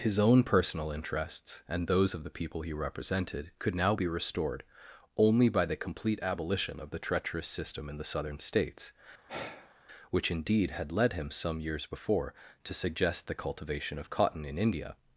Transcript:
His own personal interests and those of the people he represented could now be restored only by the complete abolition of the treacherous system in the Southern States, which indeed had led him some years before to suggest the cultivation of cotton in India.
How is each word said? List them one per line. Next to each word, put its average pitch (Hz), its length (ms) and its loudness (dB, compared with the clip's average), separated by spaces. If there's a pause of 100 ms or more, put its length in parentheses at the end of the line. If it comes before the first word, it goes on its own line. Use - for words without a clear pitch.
His 104 160 2
own 117 240 8
personal 85 500 2
interests 78 760 -6
and 85 160 0
those 92 300 4
of 78 80 -8
the 78 120 -12
people 80 280 -4
he 80 100 -4
represented 76 840 -4
could 95 160 -2
now 92 200 4
be 92 140 0
restored 82 560 -2 (540)
only 113 320 8
by 92 180 4
the 82 80 -2
complete 104 480 -2
abolition 85 580 -2
of 71 120 -12
the - 80 -6
treacherous - 480 -2
system 76 420 -2
in 73 80 -8
the 76 80 -8
Southern 73 340 -2
States, - 540 -2 (1200)
which 95 180 0
indeed 90 400 2
had 78 220 -6
led 110 220 2
him 76 180 -4
some 80 280 0
years 78 280 -4
before 82 480 -2 (260)
to - 120 -4
suggest 85 520 0
the 80 140 -6
cultivation 73 580 -6
of - 140 -10
cotton 78 340 2
in 71 140 -6
India. 95 400 0 (180)